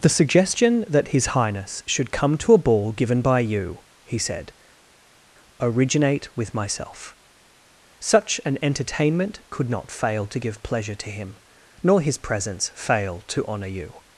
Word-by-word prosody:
"The 165 - +7
suggestion 190 - +4
that 145 -2 +2
his 135 -4 +3
Highness 105 -6 -2
should 135 -5 -1
come 145 +1 +1
to 230 - +8
a - - +8
ball 110 - +2
given 125 +2 0
by 130 0 +4
you," 105 -5 -4 0.2
he - - -6
said, - - -4 1.1
"originate 130 +4 +1
with 115 -5 -5
myself. 105 -2 -6 0.8
Such 215 0 +3
an 140 -3 -1
entertainment 150 +6 0
could 145 -5 -4
not 120 -6 -5
fail 110 -2 -3
to 105 - -6
give 115 -3 -7
pleasure 110 -3 -5
to 105 - -10
him, 105 -1 -11 0.4
nor 190 +2 +5
his 150 -5 -1
presence 105 -3 -3
fail 95 -4 -1
to - - -3
honour 105 -2 -7
you. 95 -1 -11
125 Hz, 150 wpm, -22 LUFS, 105-150 Hz, 1.1 s, to